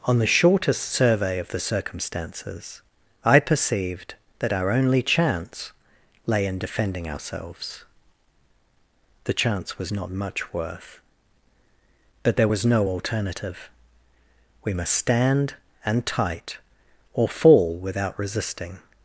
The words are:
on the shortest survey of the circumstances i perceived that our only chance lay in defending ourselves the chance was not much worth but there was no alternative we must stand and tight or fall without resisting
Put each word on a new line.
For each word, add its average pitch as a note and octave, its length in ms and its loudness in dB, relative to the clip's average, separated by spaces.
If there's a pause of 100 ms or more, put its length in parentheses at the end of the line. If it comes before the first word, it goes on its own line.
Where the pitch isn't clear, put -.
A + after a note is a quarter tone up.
on B2 120 4
the A2+ 80 4
shortest - 680 2
survey G2+ 440 2
of F2 120 -6
the F#2 100 -4
circumstances - 1200 -8 (420)
i B2 160 8
perceived F#2+ 760 -2 (240)
that - 120 -2
our F#2+ 200 0
only C3 320 2
chance - 720 -2 (520)
lay G#2 220 0
in F#2 100 -4
defending F#2 500 -4
ourselves - 760 -10 (1400)
the - 80 -2
chance - 440 -2
was F#2 160 -6
not F#2+ 180 -6
much G2 440 -6
worth E2+ 460 -8 (1200)
but A2+ 140 2
there A2 100 4
was G#2 180 0
no A#2 220 4
alternative F#2 840 -4 (960)
we G#2 80 0
must E2+ 180 -4
stand C3+ 600 2 (320)
and A2+ 200 0
tight - 520 -4 (560)
or A#2 120 2
fall F#2 520 6
without F#2+ 400 -4
resisting F#2+ 640 -6 (240)